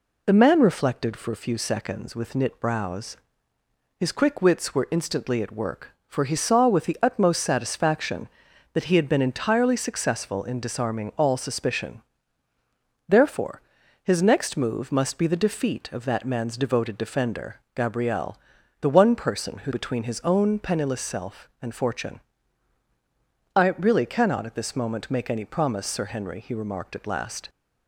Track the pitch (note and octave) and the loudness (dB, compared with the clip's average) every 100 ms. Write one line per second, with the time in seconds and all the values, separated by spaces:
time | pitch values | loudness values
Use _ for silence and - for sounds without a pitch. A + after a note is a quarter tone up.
0 | _ _ - G3+ B3 E4+ A3 - C3+ - | _ _ 4 8 8 8 6 4 -2 0
1 | A#2 A2 - A2+ - A2+ - G#2 - G#2 | -4 -4 -8 -6 -4 -4 -4 -4 -4 -10
2 | - A#2 A#2 C3+ C3 _ A#2 A2+ G2 F#2 | -10 -8 -6 -2 -2 _ -4 -2 -4 -6
3 | - - _ _ _ _ _ _ _ _ | -10 -16 _ _ _ _ _ _ _ _
4 | E3+ - C#4+ - F#3 D#3+ - C#3 - E3+ | -6 2 0 4 4 4 0 -2 0 -2
5 | - C#3+ A2+ A#2+ G#2 G#2+ G2 - - _ | -2 -6 -2 -2 -2 -4 -6 -6 -16 _
6 | _ - C#3 D#3 - A#3 B3+ F#3 - D#3+ | _ -4 -2 -2 2 4 6 4 0 0
7 | B3+ - F3+ E3 - B2+ A#2 - D#3+ D#3 | 0 4 2 2 0 -2 -2 -2 0 0
8 | - F2 - _ _ _ _ D#3+ D3+ F3 | -4 -8 -10 _ _ _ _ -6 2 2
9 | C#3 D3 B2+ - - A3+ B3 A#3+ - - | 4 2 2 0 0 2 2 0 -2 -4
10 | - A#2 - G2 G#2 B2 A#2 - A#2 A2 | -4 -4 -4 -4 -4 -6 -4 -4 -2 -4
11 | G#2 - D3 C3 - - B2+ - C#2 A2+ | -6 0 0 0 -4 -4 -2 -4 -8 -14
12 | _ _ _ _ _ _ _ _ _ _ | _ _ _ _ _ _ _ _ _ _
13 | - G3+ D4 - - - _ _ _ _ | 4 6 6 0 -6 -10 _ _ _ _
14 | - F3+ G3 C4+ - - A#2+ A2 - C#3 | 0 4 4 4 0 -2 -2 -2 -2 0
15 | C3 - E3 F3 G#3 - A#3 A#2+ - A#2 | 0 0 0 2 0 0 -2 -2 -6 -6
16 | B2 A2+ B2+ B2 A#2 A#2 C3 B2 A2+ G2+ | -2 -2 -2 -2 -4 -2 0 2 0 -6
17 | A2 C#3 B2 G2+ B1 - _ - A#2 A2+ | -4 -2 -2 -4 -10 -16 _ -4 -2 0
18 | A#2+ G2+ - - _ _ _ _ D3 D#3 | -2 -2 -4 -10 _ _ _ _ 4 6
19 | A3 A#3 - G2+ - - - A#2+ - B2 | 6 4 -2 -4 -8 -8 -6 -6 -4 -4
20 | A#2 A2+ E3+ F#3+ G#3 G#3 - E3 C#3 B2+ | -4 -4 0 2 2 -2 -2 -2 0 -4
21 | - G#2+ F2+ - - _ A#2+ - B2 - | -6 -8 -8 -14 -20 _ -12 -4 -4 -4
22 | - - _ _ _ _ _ _ _ _ | -10 -12 _ _ _ _ _ _ _ _
23 | _ _ _ _ _ G3+ F#3 F3 G3 G3+ | _ _ _ _ _ 2 2 2 2 2
24 | A#2+ - A3+ A#2+ A2 - - C3+ A#2 A2 | 0 0 2 0 -4 -8 -6 -4 -4 -4
25 | - C3+ - A2+ G2+ - D3 G#2 - - | -4 -4 -2 -6 -4 -2 -2 -2 -6 -6
26 | G#2 A2+ F#2+ F2 - A2+ G#2+ F#2+ - - | -6 -6 -8 -10 -8 -6 -4 -6 -8 -10
27 | G#2 F2 - - - _ _ _ | -4 -4 -6 -10 -14 _ _ _